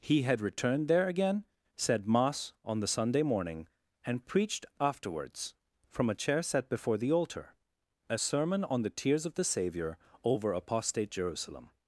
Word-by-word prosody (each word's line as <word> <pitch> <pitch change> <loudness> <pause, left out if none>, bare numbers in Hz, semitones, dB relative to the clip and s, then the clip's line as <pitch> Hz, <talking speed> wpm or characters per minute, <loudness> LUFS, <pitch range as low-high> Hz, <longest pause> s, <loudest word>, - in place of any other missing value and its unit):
He 150 -2 +4
had 125 -3 +2
returned 125 +8 0
there 175 +3 +6
again, 195 +3 +1 0.3
said 105 -2 +1
mass 125 +5 +3
on 110 -1 -2
the 100 - -2
Sunday 120 +6 +3
morning, 85 - -1 0.3
and 120 0 -3
preached 205 +8 +1
afterwards, 140 -2 -3 0.3
from 115 - 0
a 105 - 0
chair 145 +9 +1
set 140 -6 0
before 120 -3 0
the 120 +6 0
altar, 170 0 0 0.5
a 115 - 0
sermon 155 - +1
on 125 -3 0
the 105 - -1
tears 145 - +1
of 170 - -5
the 185 - 0
Saviour 85 - -1 0.2
over - - +2
apostate 110 -2 -1
Jerusalem. 90 -4 -5
125 Hz, 160 wpm, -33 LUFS, 110-155 Hz, 0.5 s, there